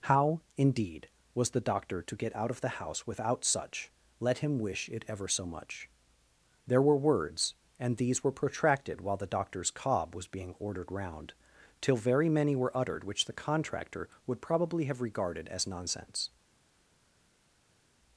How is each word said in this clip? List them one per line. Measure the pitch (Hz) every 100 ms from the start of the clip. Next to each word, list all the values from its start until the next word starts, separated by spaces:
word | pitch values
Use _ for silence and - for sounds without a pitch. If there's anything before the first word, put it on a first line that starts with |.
How, | - 139 147 160 _ -
indeed, | 139 120 98 78 - _ _
was | 123 123
the | 123
doctor | 113 98 - 92
to | -
get | 104 113
out | 107 113
of | 120
the | 123
house | - 80 -
without | - 104 110 120
such, | - - - - - _ _ _
let | 120 123
him | 147 139
wish | 104 95 -
it | 113 -
ever | 104 98
so | -
much? | 90 80 - - - _ _ _ _ _ _ _
There | - 123
were | 143 143
words; | 151 117 78 - - - _ -
and | 123 117
these | 123 127
were | 139
protracted, | - 139 - 160 139 - 78
while | 98 98
the | 98
doctor's | 101 98 95 87
cob | - 135 113 82
was | 87
being | 92 95 90 87
ordered | 104 92 85
round, | 98 95 78 78 - _ - - _
till | - 123
very | 117 131 165
many | 156 147
were | 135 127
uttered | 127 127 -
which | 95 -
the | -
contractor | - - 156 - 82 - - - -
would | - 120
probably | - 165 170 170
have | 139 123
regarded | 120 104 90 82 80
as | 92 -
nonsense. | 90 90 - - - - _ _ _ _ _ _ _ _ _ _ _ _ _ _ _ _ _ _